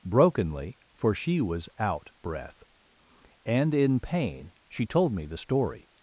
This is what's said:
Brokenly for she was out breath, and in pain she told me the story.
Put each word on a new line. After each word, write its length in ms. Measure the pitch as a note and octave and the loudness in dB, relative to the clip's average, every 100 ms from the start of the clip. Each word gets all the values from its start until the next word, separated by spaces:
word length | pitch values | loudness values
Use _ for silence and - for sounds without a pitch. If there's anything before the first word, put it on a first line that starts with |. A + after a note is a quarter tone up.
Brokenly 720 | F#2+ A2 F3 - E2+ D2 D2+ - _ | 2 6 6 4 -2 -4 -8 -12 _
for 200 | _ A2+ | _ 0
she 260 | G2+ - F3 | 0 -2 0
was 280 | G2+ E2+ - - | 0 -4 -6 -4
out 320 | G#2+ D2+ - _ | -2 -2 -8 _
breath, 420 | F2 D2+ B1+ - - _ _ _ _ _ - _ | -8 -8 -10 -18 -20 _ _ _ _ _ -20 _
and 280 | - B2 D#3 | -2 0 2
in 260 | D3 C#3 B2+ | 4 4 2
pain 520 | - - A#2+ C2+ C#2+ _ _ | 0 -2 -4 -6 -16 _ _
she 160 | - | -6
told 280 | A#2 E3 F3+ | 0 2 2
me 120 | G2 | -2
the 120 | D2+ | -6
story. 540 | D#2+ - C3 A2+ - _ _ | -10 -2 0 0 -4 _ _